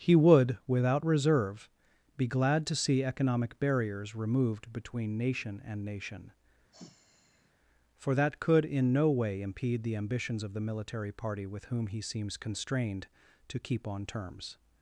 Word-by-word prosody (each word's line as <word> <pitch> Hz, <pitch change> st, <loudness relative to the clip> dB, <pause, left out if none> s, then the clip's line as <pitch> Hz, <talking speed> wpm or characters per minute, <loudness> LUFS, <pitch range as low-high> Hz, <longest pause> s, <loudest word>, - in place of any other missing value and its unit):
He 175 Hz, -, +8 dB
would, 150 Hz, -6 st, +9 dB
without 130 Hz, +3 st, +2 dB
reserve, 145 Hz, -10 st, +2 dB, 0.5 s
be 130 Hz, -, 0 dB
glad 135 Hz, +5 st, +2 dB
to 160 Hz, -, -1 dB
see 135 Hz, -1 st, +3 dB
economic 125 Hz, -2 st, -1 dB
barriers 110 Hz, -6 st, -1 dB
removed 115 Hz, 0 st, -1 dB
between 115 Hz, -2 st, -6 dB
nation 115 Hz, -4 st, -3 dB
and 105 Hz, -2 st, -8 dB
nation, 100 Hz, -1 st, -9 dB, 1.7 s
for 135 Hz, -, -1 dB
that 145 Hz, +2 st, +2 dB
could 160 Hz, -2 st, +5 dB
in 130 Hz, -4 st, +1 dB
no 150 Hz, +3 st, +5 dB
way 110 Hz, -7 st, -1 dB
impede 110 Hz, +5 st, -3 dB
the 115 Hz, -2 st, -3 dB
ambitions 110 Hz, +1 st, -3 dB
of 105 Hz, -2 st, -8 dB
the 110 Hz, -, -5 dB
military 110 Hz, -1 st, -6 dB
party 105 Hz, -1 st, -7 dB
with 100 Hz, +1 st, -11 dB
whom 115 Hz, -3 st, -3 dB
he 110 Hz, +2 st, -7 dB
seems 105 Hz, -1 st, -5 dB
constrained 110 Hz, -2 st, -4 dB, 0.4 s
to -, -, -6 dB
keep 115 Hz, -3 st, -5 dB
on 100 Hz, -1 st, -6 dB
terms. 90 Hz, -1 st, -10 dB
115 Hz, 150 wpm, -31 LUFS, 105-130 Hz, 1.7 s, would